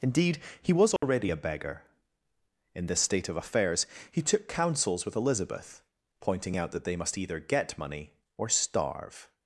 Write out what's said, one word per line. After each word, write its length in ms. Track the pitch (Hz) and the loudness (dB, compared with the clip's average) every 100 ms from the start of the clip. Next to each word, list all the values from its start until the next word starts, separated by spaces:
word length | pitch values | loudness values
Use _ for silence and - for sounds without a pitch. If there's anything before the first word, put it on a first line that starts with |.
Indeed 380 | 131 131 175 160 - - | 4 4 4 0 -6 -4
he 120 | - | 2
was 200 | 175 214 | 6 6
already 380 | 190 135 127 101 | 6 2 2 2
a 80 | 80 | 0
beggar. 460 | 82 76 71 - - _ _ _ _ _ _ _ _ | -2 -4 -6 -8 -14 _ _ _ _ _ _ _ _
In 120 | 90 87 | -6 -2
this 140 | 87 | 0
state 280 | - 98 87 | 2 0 0
of 80 | 82 | -6
affairs 500 | - 117 95 85 - - - | 0 2 2 0 -2 -8 -6
he 120 | - | -2
took 260 | 151 208 - | 2 0 0
counsels 560 | - 170 143 104 90 | 0 0 2 0 -2
with 120 | - 110 | -2 0
Elizabeth, 680 | 131 113 80 - - - _ _ _ _ | 2 0 -2 -6 -10 -20 _ _ _ _
pointing 360 | - 92 95 | -2 0 0
out 160 | 90 85 | -2 -2
that 120 | 87 | -2
they 120 | 90 | -4
must 220 | 87 82 - | -2 -2 -4
either 220 | 90 80 | -4 -6
get 380 | 73 139 - - | -2 -2 -2 -6
money 360 | 71 73 76 _ _ - | -8 -8 -10 _ _ -8
or 120 | 113 | 0
starve. 800 | - - 92 71 - - - - _ | 0 2 0 0 -4 -12 -16 -20 _